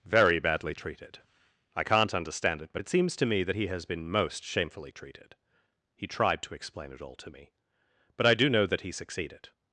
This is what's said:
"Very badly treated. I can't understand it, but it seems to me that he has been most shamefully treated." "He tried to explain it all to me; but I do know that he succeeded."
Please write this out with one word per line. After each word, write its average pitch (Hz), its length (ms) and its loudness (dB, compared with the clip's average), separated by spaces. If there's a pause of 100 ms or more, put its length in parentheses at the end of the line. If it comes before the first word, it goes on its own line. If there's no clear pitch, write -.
"Very 90 340 6
badly 80 340 0
treated. - 460 -12 (560)
I 80 80 -4
can't 107 300 4
understand 82 480 -2
it, 80 120 -14
but - 100 -6
it 101 100 -8
seems 180 280 2
to 143 100 0
me 104 180 2
that 92 120 -2
he 104 140 -2
has 90 180 -6
been 82 240 -6
most 90 340 -2
shamefully 80 480 -4
treated." - 440 -20 (600)
"He 98 120 -10
tried 95 360 0
to - 100 -12
explain 71 380 -12
it 65 100 -16
all 65 140 -14
to - 140 -16
me; 69 220 -20 (640)
but 117 100 2
I 117 80 8
do 127 160 4
know 107 160 6
that 90 160 -2
he 92 100 -10
succeeded." - 580 -10 (240)